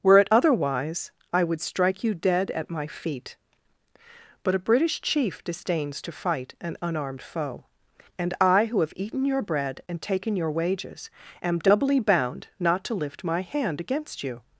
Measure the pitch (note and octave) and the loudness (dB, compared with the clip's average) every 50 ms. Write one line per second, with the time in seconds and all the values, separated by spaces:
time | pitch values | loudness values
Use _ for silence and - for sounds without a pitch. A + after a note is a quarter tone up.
0 | - F#3+ G3 G3 G3+ - G#3+ A#3+ D4+ D#4+ C4 F3+ D3+ C#3 C3+ B2+ C#3 D#3 E3+ - | 8 8 8 8 8 6 4 4 6 4 2 2 2 0 0 -2 -2 -4 -6 -8
1 | - - _ _ _ _ - F3+ F3 E3 E3 D#3+ - - - - F3+ F#3 F#3+ - | -10 -14 _ _ _ _ 0 2 2 2 0 -4 -6 -8 -2 0 0 0 0 0
2 | - A3 G3+ D#3+ - F#3 F3+ F3+ G3 - - D#3+ D#3 - E3+ D#3+ D3 D3+ - - | -2 -2 -2 0 0 0 2 2 0 -2 -4 -6 -6 -6 -6 -8 -6 -8 -10 -8
3 | - E3+ D3 B2 _ - - _ _ _ _ _ _ _ _ _ _ _ _ _ | -6 -6 -6 -6 _ -14 -18 _ _ _ _ _ _ _ _ _ _ _ _ _
4 | _ - - - - - _ _ _ F#3+ F#3 F#3+ F#3 - A3+ C4 D#4+ D#4 - - | _ -20 -20 -20 -20 -20 _ _ _ -2 -2 0 2 2 2 4 4 0 -2 -6
5 | - - - D4+ C4+ F#3+ - - _ - E3+ - - - F3 D#3+ D3 D3 C#3 - | -6 -2 -2 0 0 -2 -4 -6 _ -8 -8 -6 -4 -2 -2 -2 -2 -4 -8 -8
6 | - F3 D3+ - - F#3 E3 C3+ B2+ - - _ - E3+ D#3 - F3 E3+ D#3+ D#3 | -10 -10 -12 -6 -4 -2 -2 -2 -6 -10 -14 _ -8 -8 -6 -6 -4 -4 -4 -4
7 | C#3+ C3+ C3+ C3 - - - E3+ D3+ C#3 A#2+ C#3+ - _ _ _ _ _ _ _ | -4 -6 -8 -10 -14 -8 -6 -6 -4 -4 -6 -10 -14 _ _ _ _ _ _ _
8 | - _ _ - F3 F3 - - F#3 F#3 F3+ G3+ A#3 G#3+ A#3+ G#3 D#3+ - - - | -20 _ _ -6 -4 -4 0 2 4 6 6 4 4 2 2 0 0 0 -2 -8
9 | G3 A3 - C4 C4 C#4 C4+ C4+ G#3+ - D#3+ C#3+ C#3 C3+ C3+ - - - F3 E3 | -6 -4 -2 -2 0 0 0 -2 -2 0 -2 0 0 -2 -6 -8 -8 -8 -8 -8
10 | - - G3 F#3+ F#3+ A3+ G#3 F#3 E3 D#3+ D3 E3 E3 F3+ G3 F#3 - - - - | -4 -2 -4 -2 0 -2 -2 0 0 0 0 0 0 0 -2 -2 -6 -12 -14 -14
11 | - - _ - - - - - - F3 E3+ E3+ - F#3+ G3+ G#3 C#4 C4+ C#4+ C4+ | -18 -20 _ -20 -20 -20 -16 -6 -2 -2 -2 2 6 6 6 6 6 2 2 2
12 | G#3 - F#3 D#3 B2+ B2 B2+ C3+ - - _ _ F3 E3+ F3 F#3+ F#3 - A#3 F#3 | 4 4 4 4 2 0 -4 -8 -14 -18 _ _ 0 0 0 0 _ -4 -4 -4
13 | D3+ C#3+ - - - E3+ E3 F3 F#3 - - D4+ C4 F#3 D3+ D#3 E3+ - B3+ D#4 | -4 -6 -6 -6 -4 -2 -2 -2 -4 -4 -4 -4 -2 -2 -4 -6 -4 -4 -4 -4
14 | - - - - - C3 A#2+ A2+ _ _ _ | -4 -8 -12 -8 -8 -8 -8 -10 _ _ _